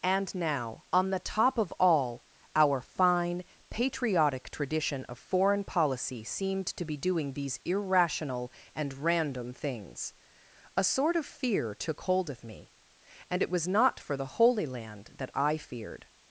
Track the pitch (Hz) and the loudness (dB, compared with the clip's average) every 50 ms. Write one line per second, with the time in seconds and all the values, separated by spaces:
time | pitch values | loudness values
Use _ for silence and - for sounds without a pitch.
0 | - 185 190 196 196 - - 180 170 156 147 131 120 113 113 - - _ - 185 | 2 2 2 2 0 -2 -2 -2 0 0 0 -2 -2 -6 -8 -10 -6 _ 2 2
1 | 190 190 190 180 - - - 214 226 262 - 240 208 165 - - 180 185 165 147 | 4 2 0 -2 -4 -4 0 2 2 2 4 2 -2 -2 0 4 4 6 6 4
2 | 131 123 120 - _ _ _ _ - - _ 156 156 143 139 127 - - - - | 2 0 -4 -8 _ _ _ _ -20 -2 _ 4 6 6 4 0 -2 -6 0 2
3 | 185 180 180 175 175 175 175 180 180 - - _ _ _ - - 247 269 - - | 4 4 4 4 2 0 -2 -4 -6 -10 -20 _ _ _ -4 -2 -2 -2 -2 -2
4 | 247 226 190 170 156 147 135 131 - - - - 147 131 151 156 - - 147 131 | 0 2 4 4 4 4 2 -2 -8 -10 -6 -6 -4 -2 -2 -2 -2 -2 -4 -4
5 | 131 - 139 - - - - 180 190 196 202 202 196 - - 180 160 139 131 127 | -6 -8 -10 -12 -6 0 2 4 4 4 2 2 -2 0 2 2 2 2 0 -2
6 | - - 131 113 110 - - - 196 190 190 190 185 - - - 170 151 151 143 | -4 -8 -8 -8 -8 -8 -6 -4 -2 -2 -2 -2 -4 -6 -6 -6 -4 -4 -4 -2
7 | 151 185 185 165 147 139 131 143 139 135 - - _ 165 185 202 202 190 190 185 | -2 0 0 0 -2 -2 -4 -4 -4 -6 -6 -6 _ -2 -2 -2 0 2 4 4
8 | 175 160 - - 160 139 127 123 123 123 - - - - - 147 147 143 131 135 | 4 4 0 -4 -4 -4 -2 -4 -4 -6 -10 -18 -20 -12 -6 -4 -4 -4 -4 -2
9 | 143 165 170 170 160 147 127 127 120 123 127 - - 143 127 113 98 71 58 - | 0 0 2 2 0 0 -2 -4 -6 -8 -8 -6 -4 -4 -4 -6 -10 -12 -10 -10
10 | - - - _ _ _ - - - - - - - - _ - 196 - - - | -10 -10 -10 _ _ _ -20 -20 -20 -20 -20 -20 -20 -4 _ -2 0 0 0 2
11 | 277 320 339 339 285 - - - - 247 220 160 123 110 101 _ - - 147 - | 2 2 2 0 -2 -4 -8 -4 0 0 2 2 0 -2 -4 _ -6 -6 -6 -4
12 | - - 185 185 180 156 127 - - 113 101 76 - - _ _ _ _ _ _ | -2 0 0 0 0 -2 -8 -10 -10 -14 -14 -14 -16 -20 _ _ _ _ _ _
13 | _ - - - - _ 185 180 190 - 175 175 151 175 190 208 240 262 - - | _ -20 -20 -20 -8 _ -2 -2 0 0 0 -2 0 2 2 4 2 2 0 -4
14 | - - 143 135 135 139 - - 226 247 247 220 165 135 127 123 113 110 107 101 | -6 -6 -4 -4 -4 -8 2 4 4 4 4 2 -2 -4 -4 -6 -8 -10 -12 -14
15 | 101 - - - 131 - - 131 143 151 160 156 - - 127 120 107 87 78 - | -14 -18 -8 -8 -8 -4 -2 0 0 0 0 -2 -4 -10 -8 -8 -8 -8 -10 -12
16 | - - _ _ _ _ | -14 -20 _ _ _ _